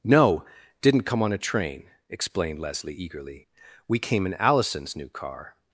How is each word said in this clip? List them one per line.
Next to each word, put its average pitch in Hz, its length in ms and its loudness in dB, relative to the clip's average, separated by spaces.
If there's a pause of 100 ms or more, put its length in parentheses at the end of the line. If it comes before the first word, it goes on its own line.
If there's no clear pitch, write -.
"No, 127 420 6 (360)
didn't 135 220 6
come 120 180 0
on 107 100 2
a 101 60 0
train," 82 480 -4 (240)
explained 82 500 -4
Leslie 76 340 -8
eagerly. 71 560 -12 (400)
"We 117 120 0
came 101 260 0
in 92 100 -2
Allison's 113 600 0
new 71 140 -12
car. 69 460 -12 (180)